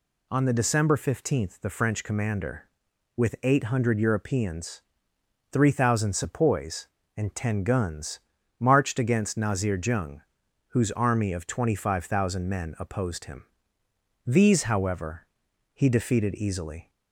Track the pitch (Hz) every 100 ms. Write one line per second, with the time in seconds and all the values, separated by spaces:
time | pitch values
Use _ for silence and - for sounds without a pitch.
0 | _ _ _ 131 131 117 - 151 156 147
1 | - 123 - 139 95 - 101 - 113 104
2 | - 104 104 104 71 - _ _ _ _
3 | _ - 117 - 127 139 117 131 117 107
4 | 110 104 - 135 101 80 - - _ _
5 | _ _ _ _ _ 127 147 135 123 117
6 | 104 92 82 - 156 90 73 - - _
7 | _ - 104 - 120 104 95 127 95 78
8 | 78 - _ _ _ _ 120 139 139 -
9 | 113 117 104 - 107 95 104 98 98 117
10 | 76 73 _ _ _ _ _ 127 107 104
11 | 120 113 101 87 - - 120 101 107 95
12 | - 101 95 92 90 95 82 76 87 -
13 | 90 85 - 67 _ _ _ _ _ _
14 | _ _ - 143 208 185 113 104 95 87
15 | 80 78 _ _ _ _ _ _ 139 117
16 | - 120 104 - 101 92 78 80 - _
17 | _